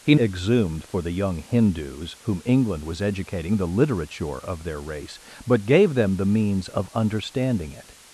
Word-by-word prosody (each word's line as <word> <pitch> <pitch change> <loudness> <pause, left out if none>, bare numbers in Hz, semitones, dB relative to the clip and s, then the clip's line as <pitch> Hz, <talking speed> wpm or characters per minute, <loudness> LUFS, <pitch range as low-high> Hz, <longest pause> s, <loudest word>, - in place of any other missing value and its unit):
He 150 - +7
exhumed 95 -5 +1
for 95 - -4
the 85 0 -5
young 95 -2 -2
Hindus 80 - -1
whom 100 -5 -3
England 120 - +2
was 80 +4 -8
educating 100 -1 -2
the 95 -3 -2
literature 100 - -1
of 85 -3 -9
their 80 -4 -7
race, 75 -1 -10 0.3
but 120 -5 +3
gave 150 - +6
them 100 -6 +2
the 100 - -2
means 100 -2 +1
of 100 -2 -4
understanding 110 - -1
it. - - -18
100 Hz, 170 wpm, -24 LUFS, 85-115 Hz, 0.3 s, He